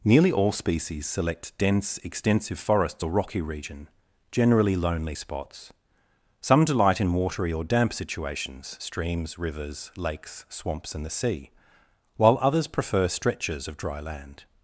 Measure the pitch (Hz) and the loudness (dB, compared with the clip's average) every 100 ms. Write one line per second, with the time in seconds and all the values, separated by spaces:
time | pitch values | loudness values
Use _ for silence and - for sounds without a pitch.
0 | 107 127 180 120 101 - - 82 - 78 | 8 6 6 4 2 2 -2 -2 -4 -8
1 | 73 - 85 82 - - 98 101 98 - | -6 -2 -2 -4 -12 0 2 2 0 -10
2 | - - 107 107 - 85 - 104 85 - | -10 -2 2 2 0 -6 2 2 2 -2
3 | 82 95 92 95 78 76 - 73 76 _ | 0 0 0 -4 -4 -8 -10 -14 -16 _
4 | _ _ _ - 120 117 101 92 85 82 | _ _ _ 2 4 6 4 2 2 0
5 | 80 73 - 69 69 - - _ _ _ | -4 -8 -8 -10 -10 -18 -20 _ _ _
6 | _ _ _ _ - 147 160 131 98 92 | _ _ _ _ 4 6 6 4 4 4
7 | 95 87 92 - 87 80 80 120 113 - | 2 2 0 -2 -2 -2 0 2 0 -2
8 | 82 - 73 76 - 67 - - - - | -8 -6 -6 -8 -10 -12 -16 -14 -10 -6
9 | 85 85 80 - 85 76 73 71 - - | -2 -2 -4 -6 -6 -6 -10 -10 -14 -6
10 | 82 78 - - - - - 76 - 78 | -6 -6 -14 -18 -16 -10 -6 -6 -8 -8
11 | 76 - 127 80 65 _ _ _ _ _ | -8 -4 -4 -4 -10 _ _ _ _ _
12 | _ - 110 131 135 160 143 - - 98 | _ 4 6 6 2 2 -2 -4 0 2
13 | 90 - 123 - - 73 67 76 87 73 | 2 2 -2 -2 -6 -6 -8 -6 -6 -6
14 | 76 76 69 71 - _ | -8 -10 -12 -20 -20 _